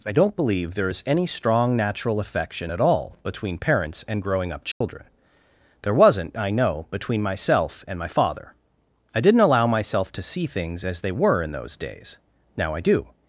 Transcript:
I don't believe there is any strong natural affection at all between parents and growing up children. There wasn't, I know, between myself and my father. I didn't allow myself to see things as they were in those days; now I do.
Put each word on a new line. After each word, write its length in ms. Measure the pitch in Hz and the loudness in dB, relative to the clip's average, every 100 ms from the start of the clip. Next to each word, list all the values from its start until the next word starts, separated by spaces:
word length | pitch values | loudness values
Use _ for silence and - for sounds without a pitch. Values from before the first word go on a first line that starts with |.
I 60 | 107 | 0
don't 240 | 104 202 | 2 2
believe 380 | 202 135 95 85 | 2 0 0 -2
there 160 | 95 95 | -2 -2
is 160 | 90 | -2
any 220 | - 160 180 | 0 0 0
strong 480 | - 117 113 120 | -2 2 2 2
natural 460 | 120 104 104 120 104 | 2 0 -2 -2 -2
affection 500 | 101 90 80 - 85 | -2 -4 -6 -6 -6
at 120 | 87 | 0
all 360 | 147 110 85 - | 2 2 -2 -8
between 340 | - - 95 87 | -10 -6 -6 -4
parents 480 | - 127 78 82 - | 0 0 0 -6 -6
and 120 | 107 | -4
growing 300 | 95 95 90 | -2 -2 -2
up 140 | 73 | -6
children. 400 | - - 101 - - _ _ _ _ _ _ _ | -8 -6 -6 -6 -20 _ _ _ _ _ _ _
There 100 | 101 | -2
wasn't, 440 | 113 214 104 82 113 | 6 6 6 -4 -4
I 140 | 101 | -2
know, 360 | 107 117 76 - | 2 0 0 -6
between 320 | 101 - 110 | -8 -2 -2
myself 640 | 104 95 - 127 80 - - | -2 -2 2 2 2 -6 -10
and 100 | 90 | -8
my 100 | 82 | -2
father. 480 | - 101 71 - _ _ _ _ _ _ | 0 0 -2 -14 _ _ _ _ _ _
I 80 | 113 | 2
didn't 200 | 156 233 | 4 6
allow 260 | 196 123 117 | 6 6 4
myself 440 | 110 104 101 95 | 2 0 -2 -2
to 100 | - | -4
see 240 | - 180 160 | -6 -4 -4
things 360 | 98 82 87 | -4 -6 -6
as 180 | 92 87 | -6 -4
they 120 | 98 | -4
were 280 | 95 202 104 | 0 2 2
in 120 | 80 | -2
those 240 | 71 60 - | -6 -10 -10
days; 400 | 60 50 - - _ _ _ - | -10 -10 -14 -14 _ _ _ -6
now 180 | 80 | -4
I 60 | 78 | -2
do. 260 | 131 151 - _ | 2 2 0 _